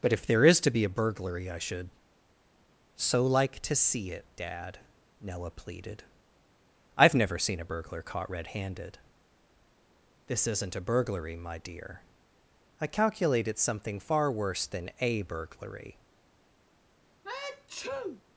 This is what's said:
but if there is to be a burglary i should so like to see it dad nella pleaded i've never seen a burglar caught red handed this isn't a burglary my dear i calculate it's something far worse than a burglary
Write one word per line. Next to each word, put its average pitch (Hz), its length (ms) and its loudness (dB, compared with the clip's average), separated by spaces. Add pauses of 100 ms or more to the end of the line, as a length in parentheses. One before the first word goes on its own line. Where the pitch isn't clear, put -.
but 113 120 4
if - 120 -2
there 117 180 6
is 170 180 10
to 139 100 4
be 113 120 4
a 98 60 2
burglary 92 600 -2
i 85 100 -8
should 90 300 -6 (1040)
so 127 300 2
like 131 360 2
to - 140 -4
see 104 360 0
it 85 240 -10
dad 87 440 -8 (400)
nella 87 300 -8
pleaded 95 540 -12 (920)
i've 151 180 10
never 98 240 4
seen 92 200 -2
a 85 60 -8
burglar 82 360 -6
caught - 300 -6
red 85 180 -6
handed 92 500 -8 (1300)
this 127 200 -2
isn't 104 300 -2
a 95 40 -4
burglary 90 560 0
my 85 220 -8
dear - 440 -12 (760)
i 156 60 -2
calculate 165 600 2
it's 110 160 -2
something 104 380 -4
far 151 320 0
worse 104 360 -2
than 87 240 -8 (100)
a 117 220 0
burglary - 760 -10 (2500)